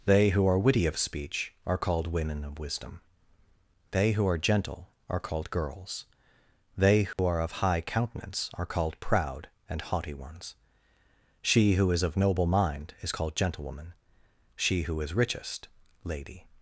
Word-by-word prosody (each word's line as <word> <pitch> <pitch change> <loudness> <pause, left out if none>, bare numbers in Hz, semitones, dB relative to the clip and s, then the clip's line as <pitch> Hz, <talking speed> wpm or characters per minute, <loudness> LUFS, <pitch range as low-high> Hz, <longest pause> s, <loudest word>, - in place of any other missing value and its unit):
They 100 +1 +7
who 100 0 +4
are 95 0 +5
witty 115 -3 +5
of 80 - -3
speech 70 0 -2
are 90 - +1
called 85 -3 -1
Women 80 -3 -3
of 75 +1 -10
Wisdom. 75 -2 -7 0.9
They 105 +4 +3
who 105 -1 +2
are 90 -2 +2
gentle 90 0 0 0.2
are - - -1
called 80 0 -6
Girls; 90 +4 -5 0.7
they 100 +2 +7
who 95 -1 -2
are 85 -2 +1
of 80 - -4
high 90 -3 +2
countenance 115 +6 -3
are 90 - -5
called 80 -2 -2
Proud - - -1 0.2
and - - -5
Haughty 75 - -4
Ones. 75 +6 -12 0.9
She 105 -4 +6
who 95 -1 +4
is 85 0 +2
of 85 -4 -1
noble 95 -2 +3
mind 85 -5 +1
is - - -1
called 80 0 -3
Gentlewoman; 85 -2 -4 0.6
she 90 -3 +2
who 80 -1 -3
is 75 +2 -5
richest. 120 0 -1 0.4
Lady. 70 -2 -9
90 Hz, 160 wpm, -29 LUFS, 80-95 Hz, 0.9 s, They